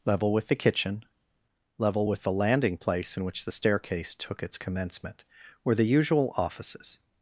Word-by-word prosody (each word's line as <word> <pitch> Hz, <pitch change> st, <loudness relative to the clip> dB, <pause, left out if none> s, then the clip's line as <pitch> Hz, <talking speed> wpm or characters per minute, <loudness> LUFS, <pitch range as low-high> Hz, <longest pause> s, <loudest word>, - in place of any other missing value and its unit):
Level 105 Hz, 0 st, +1 dB
with 110 Hz, 0 st, 0 dB
the -, -, +3 dB
kitchen 100 Hz, +3 st, +1 dB, 0.7 s
level 105 Hz, -1 st, +1 dB
with 100 Hz, -2 st, -2 dB
the 95 Hz, -, 0 dB
landing 105 Hz, +1 st, +2 dB
place 90 Hz, +1 st, -1 dB
in 95 Hz, -, -4 dB
which 90 Hz, 0 st, 0 dB
the -, -, -4 dB
staircase 100 Hz, -5 st, 0 dB
took -, -, -7 dB
its -, -, -4 dB
commencement 95 Hz, -1 st, -3 dB, 0.4 s
were 115 Hz, -, +3 dB
the 115 Hz, -1 st, +4 dB
usual 145 Hz, +2 st, +3 dB
offices. -, -, -1 dB
105 Hz, 165 wpm, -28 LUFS, 95-110 Hz, 0.7 s, the